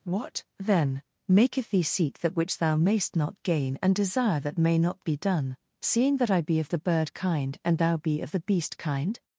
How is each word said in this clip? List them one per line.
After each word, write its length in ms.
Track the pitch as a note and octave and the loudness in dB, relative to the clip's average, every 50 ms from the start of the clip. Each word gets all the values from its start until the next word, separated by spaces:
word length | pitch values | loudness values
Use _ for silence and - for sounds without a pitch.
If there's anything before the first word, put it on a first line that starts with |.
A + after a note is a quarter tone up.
| _ | _
What, 400 | F#3 F3 G#3 C4 - _ - - _ _ | -4 -4 -4 -6 -8 _ -14 -14 _ _
then, 460 | _ G3 G#3+ G3+ E3+ D3 C3+ C3 C#3 _ _ _ _ _ | _ -2 0 2 2 2 0 -2 -6 _ _ _ _ _
maketh 420 | - F#3 G3+ A#3 C4+ - C4 A3+ _ | 4 6 6 6 4 2 -4 -4 _
thee 140 | - F#3 E3 | 0 0 0
seek 360 | - - - E3+ C#3+ - - | 0 0 0 -2 -2 -2 -2
that 160 | - D#3+ F#3 | -4 -2 0
which 220 | E3 E3 - - | 0 -2 -2 -2
thou 180 | - E3 D#3+ D#3 | -2 0 0 2
mayst 400 | D3+ D#3+ F#3 A3 G#3 - - - | 2 2 2 2 0 -2 -2 -2
not 260 | E3 D3+ - - _ _ | -2 -2 -2 -6 _ _
gain 340 | F#3+ E3 D3+ C#3 C3 C3 - - | -2 -2 0 0 -2 -4 0 0
and 100 | F#3 F#3+ | 0 2
desire 460 | G#3 G3+ F#3 - C4 B3 A3 E3 D3 | 2 0 -2 0 0 0 0 0 0
that 180 | C#3 D#3 - | -2 -4 0
may 220 | E3 E3 E3 E3 E3 | 2 2 2 4 2
not 240 | E3 F3 - _ _ | 2 0 -2 _ _
be 120 | E3+ D3+ | -4 -4
done, 420 | D3 - G3 F#3 D#3+ C3+ C3 B2+ _ _ _ _ _ | -2 0 0 0 0 -2 -4 -6 _ _ _ _ _
seeing 380 | - - - A#3 B3+ C#4 C#4+ | -6 -2 0 2 2 2 2
that 140 | C4 B3+ G#3+ | 0 0 2
I 100 | G3 F3 | 2 0
be 180 | D3+ - E3 D#3 | 2 2 0 0
of 100 | D#3 - | 0 -2
the 100 | - D#3 | -4 -2
bird 340 | _ F3 E3+ D#3+ D#3+ - _ | _ 0 0 0 0 -2 _
kind 460 | - F#3 F#3 E3 D3 C3+ C3+ - - _ | -4 -2 0 0 0 -2 -4 -6 -4 _
and 140 | A3+ B3 | 0 0
thou 200 | D3+ - E3+ E3+ | 2 2 0 0
be 240 | D#3 - E3 D3+ D3+ | 0 0 -2 -2 -2
of 100 | - D#3 | -4 -4
the 80 | - F3 | -6 -6
beast 380 | - - G3+ F3+ D#3+ - - - | -2 0 0 0 0 -4 -10 -6
kind? 420 | - D#3 C#3+ C#3 C#3 F#3 A#3 - _ _ _ | -4 -4 -2 -2 -2 -4 -6 -6 _ _ _